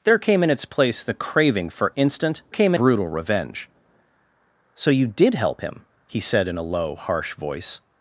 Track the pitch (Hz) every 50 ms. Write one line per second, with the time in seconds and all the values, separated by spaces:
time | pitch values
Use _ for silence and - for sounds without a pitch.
0 | _ 214 233 214 - - 208 185 175 160 143 - - _ - - 135 123 110 -
1 | - - 110 _ - - - 156 156 147 113 98 87 82 - - 104 - _ 139
2 | 139 143 - - - 160 156 - _ _ - - 208 190 175 165 120 127 123 104
3 | 92 82 78 80 82 - 107 98 76 60 - - - _ _ _ _ _ _ _
4 | _ _ _ _ _ _ _ _ _ _ _ _ _ _ _ - - 156 139 131
5 | 131 117 104 - 180 247 - 135 110 78 64 - - 78 - - _ _ _ _
6 | _ _ - 113 - - - 104 95 90 87 85 82 82 87 87 85 76 71 -
7 | - - 90 80 78 - - - 76 73 69 76 - - - - _ _ _ _